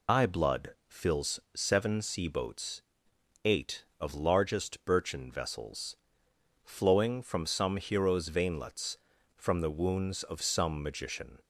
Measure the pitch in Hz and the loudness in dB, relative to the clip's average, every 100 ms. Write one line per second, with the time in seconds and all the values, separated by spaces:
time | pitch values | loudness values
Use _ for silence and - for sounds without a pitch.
0 | - 123 113 90 73 65 - - _ - | 4 4 4 4 2 2 -6 -20 _ -2
1 | 90 76 71 - _ - - 98 107 107 | 0 0 -2 -6 _ -6 2 2 2 -2
2 | 107 - 85 73 58 - - - _ _ | -4 -4 -2 -2 -4 -8 -10 -12 _ _
3 | _ _ _ _ 107 95 64 - _ _ | _ _ _ _ 2 2 0 -12 _ _
4 | 78 73 76 92 98 104 - - - 92 | -8 0 4 4 4 -2 -4 -8 2 2
5 | - 69 64 - 64 - 55 - - - | 2 -10 -8 -8 -6 -8 -10 -10 -12 -12
6 | _ _ _ _ _ _ - - 98 95 | _ _ _ _ _ _ -20 2 6 6
7 | 113 123 - 92 78 - 95 98 - 101 | 6 -2 -4 -2 -2 0 0 0 0 2
8 | 95 90 80 82 90 78 62 - - - | 4 2 0 0 0 -2 -8 -8 -10 -10
9 | _ _ _ _ - 87 80 78 90 95 | _ _ _ _ -2 0 0 0 0 0
10 | 95 92 - 82 - - 85 76 73 71 | -2 -6 -8 -6 -2 0 0 -2 -6 -8
11 | 65 - 62 58 | -10 -10 -12 -16